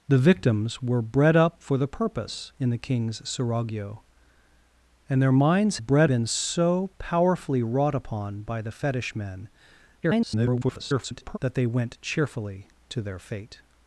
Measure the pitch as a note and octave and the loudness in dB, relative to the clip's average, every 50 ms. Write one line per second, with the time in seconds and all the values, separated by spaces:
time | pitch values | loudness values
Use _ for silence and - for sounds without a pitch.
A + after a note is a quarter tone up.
0 | _ - C#3 C3 B2+ E3+ F#3+ - - B2+ A2 G#2 G#2+ A2+ - - C3 A#2+ B2 A#2+ | _ 4 2 6 6 6 4 6 2 2 2 2 0 -4 -6 -6 -4 -2 0 -2
1 | A2+ A2 A2 C3+ C#3+ D#3+ D#3+ E3 E3 E3+ _ _ - - C#3 B2 C#3+ C#3+ - - | -2 0 2 4 4 6 6 6 4 4 _ _ -4 -2 0 0 0 -4 -2 -4
2 | A3+ G#3+ _ - G#2 - - - - - _ _ C3+ B2 A#2 A2+ - - C3 A#2 | -4 -4 _ -6 -8 -8 -10 -12 -14 -16 _ _ -2 0 0 -2 -2 -4 -2 -2
3 | A2+ A2+ A2 - - - - - B2+ A#2 A#2 A#2 A#2 A2+ A2 G#2 G2+ G2+ G#2+ - | -2 -4 -6 -8 -10 -10 -6 -4 -2 -2 -2 -2 -2 -4 -6 -8 -8 -10 -12 -14
4 | _ _ _ _ _ _ _ _ _ _ _ _ _ _ _ _ _ _ _ _ | _ _ _ _ _ _ _ _ _ _ _ _ _ _ _ _ _ _ _ _
5 | _ - C#3 C3 C3+ C3+ C3 C3+ C#3 D3+ F3 G3 G#3+ G#3+ - - A2 A2+ C3+ D3 | _ -2 2 2 4 6 6 6 6 6 4 4 2 0 -2 -4 0 2 4 6
6 | D#3+ D#3 C3 A#2 A#2 A2+ - - - - - F3 E3+ E3+ F3 F3+ G3 F#3+ _ _ | 6 6 4 2 0 -2 -4 -4 -4 -4 0 0 2 2 2 0 -2 -6 _ _
7 | - - E3+ E3+ F3 F#3 F3+ - - - C#3 B2+ A#2+ A2+ A#2+ C3+ C#3+ D3 C#3+ B2+ | -8 -2 0 2 4 4 2 0 -2 -2 -2 0 0 0 0 0 0 2 0 -2
8 | - - A#2 G#2 G2+ G2+ G2+ G2+ G#2 - A2+ A2+ G#2 A2+ - - - C#3+ B2+ B2+ | -4 -6 -6 -6 -6 -6 -8 -10 -8 -8 -8 -6 -6 -8 -8 -4 -4 -2 -2 -2
9 | A#2 - - A2 G#2 G2 F#2+ F#2 G2+ - _ _ _ _ - _ - _ _ _ | -6 -6 -6 -6 -8 -8 -10 -12 -16 -18 _ _ _ _ -20 _ -20 _ _ _
10 | - E3 G3+ A#3 A#3 - - G#2+ A#2 A#2+ B2 A#2+ B2 C3 - - - - C#3+ A#2+ | 0 0 2 2 0 0 0 0 2 2 0 0 0 -2 -4 -4 -6 -4 -4 -4
11 | - - B2 - - - - - - B2+ - C3+ B2 A#2 A2+ B2+ A#2+ A2+ - _ | -4 -6 -12 -12 -12 -12 -8 -6 -6 -4 -2 -2 -2 0 0 -2 -4 -4 -8 _
12 | - - - D#3+ D3+ - - B2+ G#2 G2+ G2 F#2+ G2 _ _ _ _ _ - A#2+ | -10 -6 -2 -2 -2 -2 -4 -8 -10 -8 -10 -14 -18 _ _ _ _ _ -8 -8
13 | G2+ G2+ F#2 F2 - - A#2 G2+ G#2 - - - _ _ _ _ _ | -6 -6 -8 -10 -10 -10 -10 -10 -10 -14 -20 -20 _ _ _ _ _